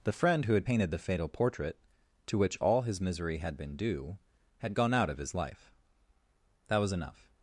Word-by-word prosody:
The 105 - +1
friend 160 +5 +3
who 115 - +3
had 105 - +4
painted 110 -8 +2
the 85 - -2
fatal 85 -3 -2
portrait - - -1 0.5
to - - 0
which - - +2
all 130 - +5
his 105 -5 -3
misery 85 -3 -2
had 80 -3 -5
been 70 -1 -9
due 70 +6 -4 0.4
had 115 -3 -5
gone 120 +1 +4
out 125 - +4
of - - -7
his 70 - -6
life. - - -6 1.0
That 105 - +4
was 100 -1 +1
enough. 85 -8 -7
95 Hz, 200 wpm, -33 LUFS, 80-115 Hz, 1.0 s, all